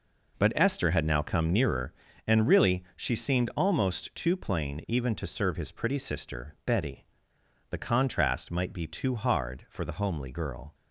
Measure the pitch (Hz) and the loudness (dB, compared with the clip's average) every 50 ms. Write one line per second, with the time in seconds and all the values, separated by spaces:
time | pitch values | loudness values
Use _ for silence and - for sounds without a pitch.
0 | _ _ _ _ _ _ _ - 101 110 - - 170 202 - - - 82 87 87 | _ _ _ _ _ _ _ 2 2 2 4 4 4 4 4 2 2 2 4 4
1 | 76 78 76 73 73 - - 85 82 82 87 110 131 107 69 64 64 65 - _ | 4 4 2 2 2 2 0 2 2 4 4 4 2 2 2 0 -2 -6 -8 _
2 | _ - - - _ - 113 110 107 117 190 196 127 92 92 90 - - _ - | _ -20 -20 -10 _ 2 4 4 6 4 6 6 6 4 2 0 -4 -14 _ -8
3 | - - 120 - - - 135 123 120 110 - - 165 202 185 135 101 92 87 - | -4 -2 -2 0 0 2 2 2 0 0 -2 -2 0 2 2 2 2 0 0 -2
4 | - - _ - - 165 185 180 - - 95 80 76 71 71 76 - - 117 123 | -6 -8 _ -2 0 0 -2 0 -2 -2 -2 -2 -2 -2 -4 -6 -4 -2 -2 -2
5 | 117 123 107 - - - - - 104 92 82 87 78 - - - - 117 135 139 | 0 -2 -2 -2 -4 -6 -4 -2 -2 0 0 -2 -6 -6 -6 -4 -4 -2 -2 -2
6 | - - - - - - 67 60 60 71 - _ _ - 120 101 80 71 65 - | -4 -4 -6 -6 -6 -8 -10 -10 -10 -12 -16 _ _ 0 0 0 0 -2 -8 -10
7 | _ _ _ _ _ _ _ _ _ _ _ _ _ _ - 85 - - 120 123 | _ _ _ _ _ _ _ _ _ _ _ _ _ _ -8 -8 -2 0 2 2
8 | 135 127 - - 76 65 64 - - - 85 87 90 - - 90 82 - - - | 2 2 2 2 2 2 0 -2 -4 -4 -2 -2 -2 -2 -4 -6 -6 -6 -6 -2
9 | - 131 123 110 - 127 107 76 62 60 62 64 - _ - - 85 78 78 90 | -2 -2 -2 0 0 0 2 2 0 -4 -8 -10 -14 _ -6 -6 -4 -4 -2 -2
10 | 104 98 85 73 67 65 67 85 80 71 60 64 65 76 _ _ _ _ | -2 0 0 -2 -4 -6 -4 -4 -4 -4 -6 -8 -12 -14 _ _ _ _